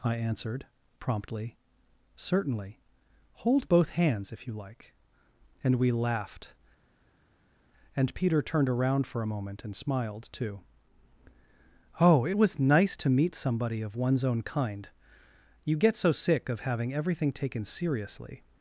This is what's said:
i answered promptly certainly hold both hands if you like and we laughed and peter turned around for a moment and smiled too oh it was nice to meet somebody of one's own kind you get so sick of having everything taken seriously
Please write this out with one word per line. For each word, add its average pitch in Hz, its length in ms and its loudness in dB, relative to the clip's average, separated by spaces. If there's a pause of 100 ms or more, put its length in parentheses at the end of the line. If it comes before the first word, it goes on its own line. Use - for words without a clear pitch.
i 117 120 0
answered 117 500 -4 (340)
promptly 110 580 -4 (580)
certainly 120 640 -4 (540)
hold - 360 0
both 175 220 6
hands 123 420 0
if - 160 -14
you 113 60 -8
like 104 400 -14 (680)
and 127 140 4
we 123 160 2
laughed 117 600 -4 (1400)
and 131 200 0
peter 165 260 2
turned 139 280 0
around 131 380 0
for 117 140 -4
a 110 120 -2
moment 98 300 -8
and 104 120 -8
smiled 113 580 -4
too 101 260 -6 (1400)
oh 160 240 6
it 185 120 -2
was 208 240 2
nice 147 380 4
to - 120 0
meet 143 260 4
somebody 117 480 -2
of 104 120 -8
one's 127 300 2
own 117 180 0
kind 104 460 -6 (760)
you 151 120 0
get 220 200 2
so 170 160 4
sick - 360 0
of 117 120 -4
having 120 340 -4
everything 151 360 0
taken 120 360 -4
seriously - 800 -4 (160)